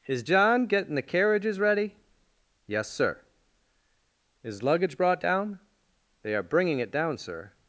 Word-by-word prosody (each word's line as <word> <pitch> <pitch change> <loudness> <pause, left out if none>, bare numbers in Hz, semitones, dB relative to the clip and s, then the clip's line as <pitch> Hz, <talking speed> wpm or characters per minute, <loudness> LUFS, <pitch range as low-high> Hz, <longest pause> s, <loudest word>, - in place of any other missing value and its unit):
"Is 130 -3 -3
John 205 - +4
getting 200 -8 -1
the 135 - 0
carriages 210 - +1
ready?" 210 0 +1 0.7
"Yes, - - -3
sir." - - -2 1.2
"Is 110 -1 -11
luggage 165 +7 +1
brought 180 0 +2
down?" 195 +1 -1 0.6
"They 105 0 -4
are 105 - -1
bringing 155 - +1
it 120 - -4
down, 155 -1 -2
sir." - - -12
180 Hz, 140 wpm, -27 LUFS, 140-205 Hz, 1.2 s, John